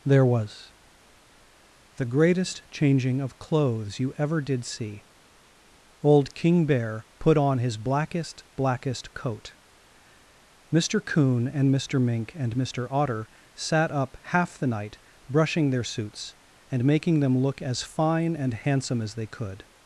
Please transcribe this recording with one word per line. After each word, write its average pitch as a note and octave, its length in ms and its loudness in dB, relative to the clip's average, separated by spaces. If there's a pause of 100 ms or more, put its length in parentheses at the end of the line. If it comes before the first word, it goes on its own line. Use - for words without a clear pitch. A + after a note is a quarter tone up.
"There C3+ 220 6
was A#2 480 -2 (1200)
the C3+ 80 -4
greatest E3 680 2
changing C3+ 500 2
of C3 200 -8
clothes A#2 580 -2
you C3 180 -2
ever D3+ 240 -2
did C3 220 -4
see. G#2 400 -10 (1000)
Old D3 300 6
King E3+ 320 4
Bear A2+ 380 0 (140)
put D#3 180 4
on C#3 220 2
his A#2 180 -2
blackest C#3+ 680 -4 (100)
blackest C3 580 -4
coat. - 420 -8 (1160)
Mister E3+ 300 2
Coon B2+ 480 0
and C#3 220 2
Mister C#3 280 0
Mink A#2 380 -2
and A#2+ 200 -4
Mister B2 380 -4
Otter C3+ 340 -2 (280)
sat D#3+ 360 -2
up C#3 300 -4
half - 380 -2
the D3+ 80 -2
night G#2 320 -6 (320)
brushing D3+ 400 2
their B2 140 -2
suits - 500 -10 (360)
and B2 140 0
making D3+ 360 2
them B2+ 180 2
look C3+ 240 -2
as B2+ 180 -4
fine E3 560 -2
and C3 160 -2
handsome C3 480 -2
as G#2+ 140 -8
they A2 120 -6
could. G2 380 -10 (200)